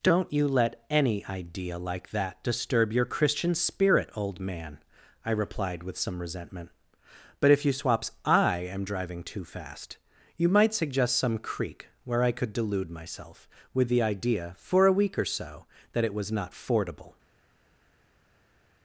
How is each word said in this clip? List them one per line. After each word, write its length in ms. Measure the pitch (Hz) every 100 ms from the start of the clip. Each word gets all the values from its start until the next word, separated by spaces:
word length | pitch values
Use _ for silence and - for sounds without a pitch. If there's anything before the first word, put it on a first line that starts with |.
"'Don't 300 | - 180 180
you 140 | 147 147
let 340 | 131 117 - _
any 340 | 151 135 104 -
idea 480 | 95 87 90 90 87
like 320 | 90 90 -
that 340 | 107 95 -
disturb 480 | - 117 - 120 110
your 140 | 117
Christian 500 | 123 - 147 - 170
spirit, 540 | 170 - - 196 156 82 -
old 240 | 101 87
man,' 400 | 95 87 78 73 _ _ - _ 117
I 40 |
replied 540 | 107 104 - 95 87
with 140 | 90 -
some 240 | - 90
resentment. 480 | 87 87 85 92 85 _ _ _ _ - - _
'But 80 | 143
if 160 | 143 143
you 80 |
swaps 380 | 131 135 113 - -
I 360 | - 180 151 87
am 260 | 90 98 98
driving 360 | 98 90 85
too 220 | 82 104
fast, 540 | 85 92 71 - - - _ _ _ -
you 100 | 170
might 260 | 202 214
suggest 440 | 214 151 131 123 -
some 200 | 127 110
creek 500 | - - 95 - - _ 127
where 180 | 120
I 80 | 123
could 220 | 123 120
delude 360 | 104 110 98 90
myself 560 | 82 80 - 76 - - - -
with 160 | 131 120
the 140 | 120
idea, 520 | 110 101 117 104 87 90
for 300 | - 185 190
a 60 |
week 260 | 190 202 156
or 80 | 98
so, 400 | - 76 73 - - _
that 100 | 120
it 100 | 113
was 160 | 104 98
not 240 | 107 90
fordable.' 640 | - - 113 87 78 - _ _ _ _ _ _ _ _ _ _ _ _ _ _ _ _ _